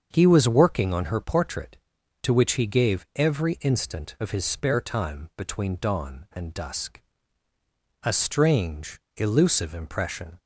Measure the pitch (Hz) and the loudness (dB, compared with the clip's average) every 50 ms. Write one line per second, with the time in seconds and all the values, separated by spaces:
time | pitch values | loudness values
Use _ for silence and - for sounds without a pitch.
0 | _ _ - 160 175 180 175 156 110 117 113 131 165 170 - - 101 95 90 87 | _ _ 4 6 6 8 8 8 6 6 6 6 6 6 4 -2 -2 0 0 -2
1 | 92 76 98 107 - - - 165 170 - - - 71 - - - _ _ _ _ | -2 -2 -4 -4 -4 -2 -2 -2 -2 -2 -6 -10 -10 -10 -18 -20 _ _ _ _
2 | _ _ _ _ - - 123 123 120 - - - 120 101 98 127 123 113 98 92 | _ _ _ _ -2 2 4 4 4 2 0 -2 -2 0 0 2 2 2 0 -2
3 | - _ _ - 147 160 147 139 160 165 170 - - 139 131 113 - - - 80 | -6 _ _ -2 -2 0 0 -2 -2 -4 -4 -2 0 0 0 0 -2 -6 -8 -10
4 | 76 - - _ 113 - - 98 92 - - - - 131 131 120 - - - 113 | -10 -12 -8 _ -6 -4 -4 -4 -4 -4 -6 -2 -2 0 0 0 -2 -4 -4 -4
5 | 92 78 73 71 78 - _ - - - - - 101 98 92 90 - 107 101 87 | -4 -4 -6 -10 -14 -14 _ -10 -10 -8 -6 -4 -4 -4 -4 -2 -2 -2 -2 -2
6 | 71 69 67 69 - _ _ 92 87 80 - 95 80 67 - - - - _ - | -4 -8 -12 -14 -18 _ _ -10 -10 -8 -8 -10 -10 -8 -8 -10 -10 -10 _ -20
7 | _ _ _ _ _ _ _ _ _ _ _ _ _ _ _ _ _ _ _ _ | _ _ _ _ _ _ _ _ _ _ _ _ _ _ _ _ _ _ _ _
8 | - 120 104 - - - - 143 151 160 156 117 90 82 78 73 78 - - - | -4 -2 -2 -2 -4 -2 2 2 4 4 4 2 0 -2 -6 -10 -12 -14 -16 -18
9 | _ _ _ - 110 104 107 139 175 175 - - 92 80 82 82 80 78 - - | _ _ _ -4 -2 2 4 4 4 4 2 -2 -4 -6 -8 -10 -10 -8 -6 -6
10 | 92 82 - - 90 85 85 - _ | -6 -4 -6 -10 -12 -14 -14 -20 _